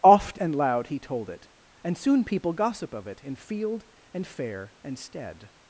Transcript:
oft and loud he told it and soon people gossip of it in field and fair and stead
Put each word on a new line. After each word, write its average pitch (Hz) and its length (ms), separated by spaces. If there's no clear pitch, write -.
oft 202 360
and 165 160
loud 127 320
he 143 140
told 113 320
it - 180
and 180 140
soon 277 280
people 175 280
gossip 208 400
of 104 140
it 98 180
in 135 120
field 214 500
and 190 140
fair 101 480
and 135 140
stead 101 520